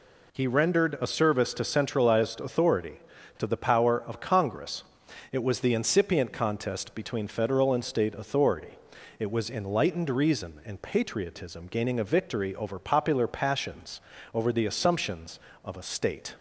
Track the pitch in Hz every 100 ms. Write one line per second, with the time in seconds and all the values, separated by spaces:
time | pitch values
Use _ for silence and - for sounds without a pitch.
0 | - - - - 131 131 165 170 165 -
1 | 123 - 160 127 120 - 117 147 139 139
2 | 120 110 110 - 135 - 170 101 82 -
3 | - - - - 107 110 - 117 120 117
4 | - 113 - 185 143 80 73 - - _
5 | - - - 135 120 120 127 113 110 196
6 | 202 165 120 - 110 104 - 92 - -
7 | 104 117 104 - 113 135 135 123 120 -
8 | 107 101 107 143 139 82 71 - - -
9 | - - 104 113 104 120 98 107 156 165
10 | 160 127 156 147 87 76 120 98 - 226
11 | 233 110 85 - 90 85 87 117 120 123
12 | 104 165 180 110 98 95 107 95 - 147
13 | 156 135 113 - 139 139 - 87 - -
14 | - - - 117 117 113 107 - 175 175
15 | - 85 82 - - - - 92 - -
16 | 98 71 - -